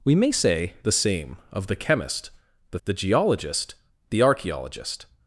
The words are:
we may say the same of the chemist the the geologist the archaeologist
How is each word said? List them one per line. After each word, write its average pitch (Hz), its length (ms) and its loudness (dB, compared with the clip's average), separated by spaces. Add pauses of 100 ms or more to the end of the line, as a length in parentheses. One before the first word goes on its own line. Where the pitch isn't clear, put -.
we 143 120 6
may 247 160 4
say 87 520 0
the 107 80 2
same 82 460 -2 (140)
of 95 160 -6
the 101 80 -2
chemist - 560 -4 (400)
the 90 140 -8
the 101 80 0
geologist 101 800 0 (340)
the 110 120 2
archaeologist 73 840 -2 (180)